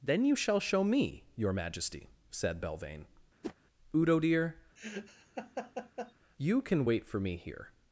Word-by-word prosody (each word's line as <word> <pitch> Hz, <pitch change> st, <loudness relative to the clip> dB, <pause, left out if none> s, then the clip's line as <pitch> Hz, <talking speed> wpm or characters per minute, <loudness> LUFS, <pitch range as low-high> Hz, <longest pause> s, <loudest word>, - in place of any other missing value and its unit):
"Then 245 Hz, -, +3 dB
you 285 Hz, 0 st, +6 dB
shall 220 Hz, -7 st, +3 dB
show 200 Hz, -1 st, +2 dB
me, 240 Hz, +7 st, +1 dB
your 105 Hz, -5 st, 0 dB
Majesty," 85 Hz, -3 st, -3 dB, 0.2 s
said 85 Hz, 0 st, -2 dB
Belvane. 80 Hz, -3 st, -8 dB, 0.9 s
"Udo, 165 Hz, 0 st, +6 dB
dear, 165 Hz, 0 st, +2 dB, 1.8 s
you 195 Hz, -, +2 dB
can 175 Hz, -, +1 dB
wait 115 Hz, -1 st, +2 dB
for 105 Hz, -, -4 dB
me 95 Hz, -3 st, -3 dB
here." 85 Hz, -, -13 dB
160 Hz, 130 wpm, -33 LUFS, -, 1.8 s, you